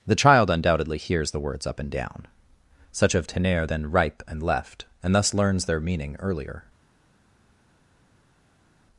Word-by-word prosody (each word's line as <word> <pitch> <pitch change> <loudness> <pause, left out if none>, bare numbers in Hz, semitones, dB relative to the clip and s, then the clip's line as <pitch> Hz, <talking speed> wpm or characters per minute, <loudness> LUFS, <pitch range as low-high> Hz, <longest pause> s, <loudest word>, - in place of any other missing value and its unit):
The 110 - +3
child 125 -7 +7
undoubtedly 80 -2 +1
hears 80 -2 -2
the 75 - -5
words 75 - -6
up - - -7
and 75 - -7
down - - -8 0.6
such - - +2
of - - 0
tener 90 -2 0
than 75 -2 -4
ripe 80 -4 +1
and 80 -2 -10
left, 85 - -4 0.2
and 90 +2 +1
thus 100 0 +3
learns 100 -3 +1
their 80 -1 -1
meaning 75 -4 -5
earlier. 90 -8 -7
85 Hz, 145 wpm, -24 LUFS, 75-95 Hz, 0.6 s, child